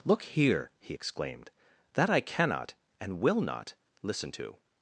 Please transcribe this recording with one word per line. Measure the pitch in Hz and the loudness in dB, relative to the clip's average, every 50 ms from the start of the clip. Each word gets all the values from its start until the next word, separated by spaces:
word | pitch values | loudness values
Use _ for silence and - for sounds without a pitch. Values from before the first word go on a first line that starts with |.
| _ | _
"Look | - 208 - - | 2 2 2 2
here," | - - 156 143 135 95 71 62 - _ _ | -4 2 4 4 6 4 2 0 -8 _ _
he | - - | -12 -12
exclaimed, | 73 - - - - - 76 67 62 60 58 - _ _ _ _ _ _ _ _ _ | -12 -8 -8 -8 -4 -4 -6 -4 -6 -12 -16 -20 _ _ _ _ _ _ _ _ _
"that | - 160 220 | 2 4 4
I | 196 139 | 4 2
cannot | - - - - 175 143 90 65 60 - - _ _ _ _ _ | 0 0 0 0 2 2 2 -2 -4 -10 -14 _ _ _ _ _
and | 98 98 95 85 | -8 -6 -4 2
will | 104 151 208 233 | 2 2 2 2
not | 151 78 64 57 55 - - _ _ _ _ _ | 0 -2 -4 -6 -10 -14 -18 _ _ _ _ _
listen | - 101 101 - - 71 | -6 -6 -4 -4 -6 -8
to! | - - 62 52 - _ _ _ _ _ | -8 -8 -10 -10 -12 _ _ _ _ _